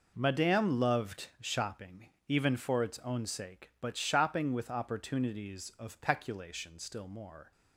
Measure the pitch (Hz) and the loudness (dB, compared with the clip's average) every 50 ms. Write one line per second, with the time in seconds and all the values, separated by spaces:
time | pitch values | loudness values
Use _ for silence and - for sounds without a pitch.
0 | _ _ _ 113 127 139 135 139 160 170 185 214 220 196 135 120 123 123 120 120 | _ _ _ 2 2 2 4 4 4 4 4 4 4 4 4 4 6 6 4 4
1 | 110 95 95 - - - _ _ - - - 127 110 101 - - 98 92 90 98 | 2 -2 -8 -12 -12 -14 _ _ -6 -2 0 0 0 -2 -4 -10 -14 -16 -14 -18
2 | 113 - _ _ _ - 139 143 135 143 127 120 - - 131 120 117 110 - - | -20 -20 _ _ _ 0 2 4 4 4 2 2 0 0 2 2 2 0 -2 -8
3 | - 123 123 120 113 104 - - 101 90 95 _ - - _ _ - 120 - - | -4 -2 -2 -2 -2 -4 -4 -6 -8 -10 -12 _ -20 -20 _ _ -6 -6 -4 -2
4 | - - - 143 151 156 - 165 156 143 127 120 117 - 123 120 117 - 117 101 | 0 4 6 6 6 6 2 0 0 2 0 0 -2 -2 -2 -4 -2 -2 -4 -6
5 | - - 139 131 127 120 107 107 104 98 98 92 - - - - 113 110 - _ | -4 -2 0 0 0 0 -2 -4 -8 -8 -8 -10 -10 -12 -10 -12 -12 -12 -12 _
6 | - - 143 - - - 110 95 90 85 85 - - 85 82 82 - - - 113 | 2 2 2 2 0 -8 -8 -8 -8 -8 -8 -8 -8 -8 -10 -14 -12 -10 -10 -10
7 | 95 92 98 113 107 90 80 80 - - _ _ _ _ _ | -10 -8 -10 -10 -12 -12 -14 -16 -18 -20 _ _ _ _ _